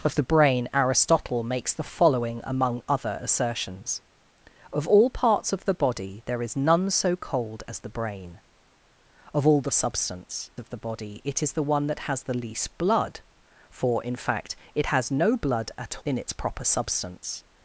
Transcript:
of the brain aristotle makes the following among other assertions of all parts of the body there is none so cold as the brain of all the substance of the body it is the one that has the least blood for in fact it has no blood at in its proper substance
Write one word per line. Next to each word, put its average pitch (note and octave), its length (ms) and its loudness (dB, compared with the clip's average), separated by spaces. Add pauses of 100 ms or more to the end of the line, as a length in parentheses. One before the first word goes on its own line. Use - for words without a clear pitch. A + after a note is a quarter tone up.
of D3+ 120 0
the D3 80 2
brain C3+ 500 4
aristotle C3 680 2
makes B2 300 -4
the D3+ 100 -6
following A#2+ 600 4
among B2+ 460 0
other A#2 320 0
assertions - 800 -4 (720)
of D3+ 140 -2
all G#3+ 240 8
parts - 420 2
of F#3 120 -6
the F#3+ 100 2
body G#2 500 -2
there A#2+ 160 -2
is A#2 140 -4
none E3+ 340 4
so F3+ 260 2
cold A2+ 520 -4
as - 140 -10
the G#2 140 -12
brain G2+ 440 -6 (920)
of C#3 140 0
all D3 160 6
the C3 100 -4
substance - 880 -4
of A#2 120 -12
the A2+ 140 -10
body G#2+ 400 -8
it C#3+ 200 -2
is C#3+ 80 -2
the D#3 100 -2
one D3 240 2
that D3 240 -4
has C3+ 140 -2
the B2 120 -2
least A#2 440 -6
blood F3+ 400 0 (500)
for A#2+ 320 0
in B2 140 -4
fact - 400 -4 (180)
it D3 140 2
has C3+ 240 0
no F3 240 2
blood A#2+ 420 -2
at - 260 -10
in C3+ 140 0
its - 140 -6
proper - 320 -6
substance - 800 -4 (220)